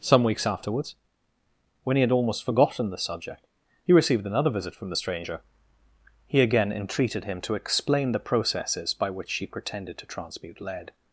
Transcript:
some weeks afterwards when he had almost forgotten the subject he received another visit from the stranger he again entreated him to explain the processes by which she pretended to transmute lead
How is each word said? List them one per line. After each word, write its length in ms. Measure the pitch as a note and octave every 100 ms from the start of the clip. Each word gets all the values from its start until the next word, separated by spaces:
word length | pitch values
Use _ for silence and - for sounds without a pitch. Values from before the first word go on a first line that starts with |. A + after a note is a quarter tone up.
some 220 | - C3
weeks 240 | A#2 G#2 A2+
afterwards 480 | F#2+ - A#2 - - _ _ _ _ _ _ _ _
when 120 | -
he 60 | C3+
had 100 | B2
almost 320 | B2 A#2 G2+
forgotten 460 | - A#2 C#3+ - A2
the 80 | F2+
subject 480 | - E2+ - - _ _ _ _
he 80 | -
received 320 | F3 - A#2
another 240 | G2 A2 D3+
visit 240 | G#2 F2
from 160 | - G2
the 80 |
stranger 460 | E2+ - E2+ E2+ E2 _ _ _ _ _ _ _ _
he 140 | _ C#3
again 320 | A#2+ A2+ G2+
entreated 540 | G#2 G2 - A#2+ G#2
him 160 | G2+ F2+
to 140 | -
explain 580 | G#2+ - - - C#3+ C3
the 60 | A2
processes 760 | - A#2+ G#2 F2+ - - E2+
by 180 | - G2
which 180 | F#2+ -
she 160 | -
pretended 520 | G2 A#2 - G#2 F2+ E2+
to 100 | -
transmute 540 | - E2 - - -
lead 320 | F#2+ F#2 E2+ _ _